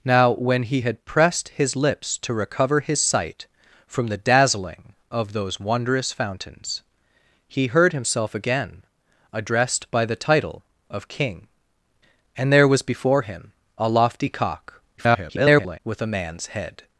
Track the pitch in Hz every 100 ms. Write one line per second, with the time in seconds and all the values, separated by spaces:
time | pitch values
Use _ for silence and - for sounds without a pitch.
0 | 131 123 123 113 123 127 113 135 120 107
1 | - - 170 - - - 139 131 143 -
2 | - - - 113 98 - 131 147 139 147
3 | - 113 82 - - _ _ _ _ -
4 | 117 101 123 127 139 104 90 - - _
5 | _ 120 104 104 95 - 104 120 120 131
6 | 123 - 107 98 - 71 - - _ _
7 | _ _ _ _ _ - 127 143 175 151
8 | 117 123 107 110 120 135 98 82 _ _
9 | _ _ _ 110 104 117 127 - - 117
10 | 113 113 - 156 87 - _ _ _ 101
11 | - - 135 82 - _ _ _ _ _
12 | _ _ _ - 135 143 143 135 - 120
13 | 131 139 - 85 98 _ _ - 113 113
14 | 120 - 143 - 101 76 - - _ _
15 | 117 117 80 - 143 147 92 82 113 107
16 | 110 101 82 85 - 110 78 - _